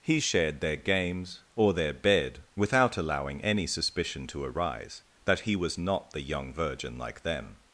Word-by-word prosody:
He 160 -1 +3
shared 75 - +2
their 75 - +1
games 90 +2 -1
or 105 -3 +5
their 80 -5 0
bed 65 - +3 0.2
without 120 +5 +4
allowing 70 -2 -2
any 105 -5 +1
suspicion 65 -1 -1
to - - -7
arise - - -4 0.2
that - - +4
he 105 - +1
was 90 -3 -2
not 95 +2 -2
the 75 - -6
young 70 -2 -5
virgin - - -4
like 60 - -9
them. - - -4
90 Hz, 170 wpm, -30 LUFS, 70-100 Hz, 0.2 s, or